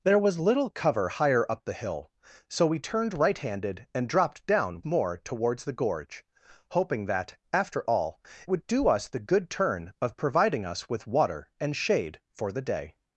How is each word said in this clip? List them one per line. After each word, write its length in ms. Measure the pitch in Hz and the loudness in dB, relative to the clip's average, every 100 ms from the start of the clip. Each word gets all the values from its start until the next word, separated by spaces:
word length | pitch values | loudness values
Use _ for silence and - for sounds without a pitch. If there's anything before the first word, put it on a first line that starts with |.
There 140 | 190 208 | 6 4
was 220 | 202 170 | 4 2
little 320 | 175 254 269 | 2 2 0
cover 380 | - 160 113 90 | 0 0 2 -2
higher 360 | - 147 127 - | 0 2 4 2
up 180 | 113 | -4
the 80 | - | -6
hill; 360 | 98 104 78 76 _ - - _ | -6 -6 -6 -10 _ -20 -20 _
so 160 | - | 2
we 140 | 165 160 | 2 2
turned 340 | - 226 226 | -2 -2 -2
right 240 | 175 165 - | 0 0 0
handed 480 | 127 98 101 92 - | -4 -4 -4 -6 -6
and 160 | 131 120 | -4 0
dropped 340 | 175 165 - - | 2 0 -2 0
down 340 | 202 98 87 | 0 0 -6
more 340 | 151 165 92 87 | -2 0 0 -4
towards 460 | - 117 117 123 | -8 -2 -2 -2
the 80 | - | -6
gorge, 540 | 127 120 80 73 - _ _ _ - _ | -2 0 0 -6 -18 _ _ _ -20 _
hoping 340 | 170 185 120 101 | -2 0 -2 0
that 300 | 95 92 - _ | -2 -4 -12 _
after 300 | 180 196 139 | -2 0 -2
all 360 | - 110 80 - - - - | 0 0 0 -6 -20 -18 -4
would 180 | 180 - | -4 0
do 200 | 247 233 | 2 4
us 220 | 107 - | 2 -2
the 100 | - | -8
good 320 | 104 196 175 | 2 0 0
turn 420 | - 185 92 85 _ | -2 0 0 -6 _
of 160 | 123 - | -4 -2
providing 480 | 147 143 208 139 | 0 4 2 0
us 240 | 92 87 - | -4 -8 -6
with 180 | 117 - | -6 0
water 440 | 127 110 76 - _ | 2 2 -2 -10 _
and 160 | 147 143 | -6 -4
shade 420 | - 180 82 - _ | 0 0 0 -10 _
for 180 | - 101 | -8 -6
the 120 | 110 | -4
day. 320 | 131 87 73 _ _ | -4 -4 -6 _ _